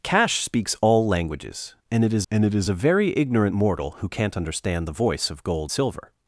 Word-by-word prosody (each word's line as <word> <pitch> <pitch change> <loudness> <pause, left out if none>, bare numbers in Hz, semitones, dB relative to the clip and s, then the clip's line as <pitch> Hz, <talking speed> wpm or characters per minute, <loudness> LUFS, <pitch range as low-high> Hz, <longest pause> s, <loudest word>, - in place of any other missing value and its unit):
Cash - - +3
speaks 110 -5 -1
all 110 0 +5
languages, 85 -7 -4 0.2
and 115 0 +3
it 110 -1 +1
is 105 -4 0
and 110 0 +3
it 105 0 +1
is 100 0 0
a 100 - +1
very 180 - +2
ignorant 115 -8 +2
mortal 100 -3 -1
who - - -6
can't 105 -3 -3
understand 85 0 -4
the - - -6
voice 75 - 0
of - - -14
gold 80 -4 -4
silver. - - -3
105 Hz, 210 wpm, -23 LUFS, 85-110 Hz, 0.2 s, all